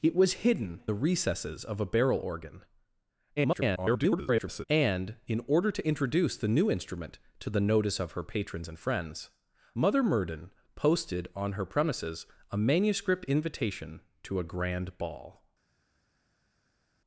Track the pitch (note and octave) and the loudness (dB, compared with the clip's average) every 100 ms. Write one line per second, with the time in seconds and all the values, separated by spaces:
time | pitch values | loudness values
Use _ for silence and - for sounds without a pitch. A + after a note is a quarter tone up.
0 | D#3+ F3 F#3+ - A#3+ F#3+ G2 E2+ - G#2 | 2 4 2 4 2 2 -2 -6 -4 0
1 | D3+ F3+ - E2+ E2+ D#2+ - G#2 G2 A2+ | 2 2 0 -2 -6 -8 -8 -4 2 4
2 | C3 G2+ F#2 E2+ D#2+ F2+ - _ _ _ | 4 2 -2 -6 -10 -16 -20 _ _ _
3 | _ _ _ - C#3 - A#2 F#2 F#2+ A#2 | _ _ _ 0 0 2 2 2 0 2
4 | D3+ A3 C#3 A2+ F#2 - - D#3 B2 F#2 | 2 2 2 0 0 -8 0 2 4 2
5 | F#2 - - A2+ A#2+ D#3 G#3 - D#3 D3 | -2 -8 -4 -4 2 2 2 0 -2 0
6 | C3+ D3+ E3 - G#2+ A#2+ G#3+ G2+ - E2+ | 2 2 0 0 2 4 2 0 -4 -8
7 | E2 - - - - G2+ G2+ A2 G#2 - | -8 -14 -20 -10 -2 2 4 4 4 -2
8 | E2+ - E2 G#2+ G2 E2+ E2 D#2+ - A2+ | -4 -4 -4 -4 -4 -6 -8 -8 -4 -4
9 | E2 D#2 - _ _ _ _ A2+ E3 C#4 | -4 -10 -16 _ _ _ _ 0 2 4
10 | A#3+ A#2+ E2 D#2 F2 _ _ - D3 E3 | 2 2 0 -6 -12 _ _ 0 2 2
11 | - F2+ F2+ G2 G2+ G2 F#2 D3 D#3 - | 0 -4 -4 -6 -4 -4 -2 0 0 -2
12 | E2+ D#2+ - - _ G#2 A2 E3 G#3+ G3 | -6 -8 -14 -20 _ 0 2 2 2 0
13 | - F3+ - C#3+ D#3 - A2+ - D#2 D#2+ | -2 -2 0 -2 -2 -2 -4 -4 -12 -14
14 | _ _ - F#2 E2 F2 F2+ F2+ F2+ - | _ _ -4 -4 -2 -2 -2 -2 -4 -4
15 | E2+ D2 D#2 - _ _ _ _ _ _ | -6 -6 -14 -20 _ _ _ _ _ _
16 | _ _ _ _ _ _ _ _ _ _ | _ _ _ _ _ _ _ _ _ _